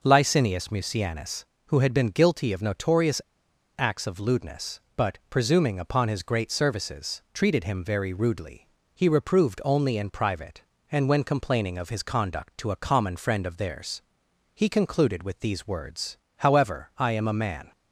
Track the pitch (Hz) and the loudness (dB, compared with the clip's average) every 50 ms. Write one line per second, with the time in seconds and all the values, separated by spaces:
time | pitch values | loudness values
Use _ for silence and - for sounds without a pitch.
0 | - 135 139 139 143 - - 156 127 104 90 90 - - 107 98 - - - 113 | 8 8 6 8 6 4 2 2 2 2 0 -2 -4 -4 -6 -6 -6 -4 -4 -2
1 | 101 87 82 - - - - - - _ _ _ _ _ 156 135 131 135 117 135 | -2 -4 -6 -8 -10 -10 -12 -12 -12 _ _ _ _ _ 2 2 2 4 2 2
2 | 123 110 - - 160 175 160 - 156 120 95 90 107 107 95 - - 160 165 165 | 0 2 4 6 6 6 4 2 -2 -4 -2 -2 -2 -4 -4 -2 0 2 2 4
3 | 165 156 131 - - _ _ _ _ _ _ _ _ _ _ - 135 113 104 - | 4 2 0 -2 -8 _ _ _ _ _ _ _ _ _ _ -2 -2 -2 -2 -4
4 | - 101 90 95 101 113 127 117 - 76 - - - - - - _ _ _ - | -8 -8 -6 -4 0 0 0 0 -2 -8 -12 -12 -12 -12 -12 -14 _ _ _ -2
5 | 123 98 - - _ _ - 135 120 113 160 185 165 120 95 90 87 _ - 127 | -2 -2 -2 -8 _ _ -2 -2 2 4 4 4 4 2 -2 -4 -6 _ 0 0
6 | 123 110 110 95 - - 120 113 113 - - - 151 143 113 104 - - 73 71 | 2 2 -2 -4 -4 -2 -2 -2 -2 -2 -2 0 0 0 0 -2 -8 -8 -10 -10
7 | - - - - _ _ _ - 196 208 156 117 - 107 101 92 87 101 104 101 | -8 -10 -10 -10 _ _ _ 0 0 2 2 0 -2 -2 -4 -4 -2 -2 -2 -2
8 | 98 95 92 92 113 120 107 82 82 71 62 57 _ _ _ _ _ _ _ - | -2 -4 -2 0 0 0 0 -2 -8 -14 -16 -20 _ _ _ _ _ _ _ 0
9 | 180 175 151 143 - - 180 190 170 117 - - - 135 139 147 143 135 117 104 | 2 4 4 2 2 4 4 4 4 4 0 -4 0 2 2 2 2 2 0 -2
10 | 101 98 - - 113 101 92 78 76 - - - _ _ _ _ _ _ 151 147 | -4 -6 -4 -2 -2 -2 -2 -4 -10 -16 -18 -20 _ _ _ _ _ _ 0 0
11 | 135 131 143 147 139 - 147 131 - - 131 117 104 92 87 90 87 - 117 98 | 2 4 2 2 2 0 -2 -4 0 0 0 0 0 -2 -4 -6 -6 -6 -6 -8
12 | - - - 120 104 92 82 78 - _ _ - - 110 95 - - - 143 131 | -6 -2 -2 0 0 0 -4 -8 -10 _ _ -6 -4 -4 -4 -4 -2 0 2 2
13 | 107 95 87 - - - 110 101 87 90 85 - 107 90 73 - - - - - | 2 0 -4 -4 -2 -2 -2 0 -2 -6 -6 -4 -6 -6 -6 -8 -10 -10 -12 -12
14 | _ _ _ _ _ _ _ _ _ _ _ - 214 208 - 220 190 - - - | _ _ _ _ _ _ _ _ _ _ _ -2 -2 2 2 0 0 0 2 2
15 | 156 117 101 85 87 98 92 _ - 113 98 90 - - 95 82 73 76 - - | 2 2 2 -4 -6 -8 -8 _ -4 -4 -4 -4 -6 -6 -6 -6 -6 -10 -10 -10
16 | - - - _ _ _ _ _ - 143 143 143 135 - 82 67 - _ _ - | -10 -10 -10 _ _ _ _ _ 2 4 6 6 4 2 -2 -10 -10 _ _ -2
17 | 131 120 113 107 110 110 107 107 110 101 85 69 - - _ _ _ _ | -2 0 0 0 0 0 0 -2 -2 -4 -6 -8 -12 -16 _ _ _ _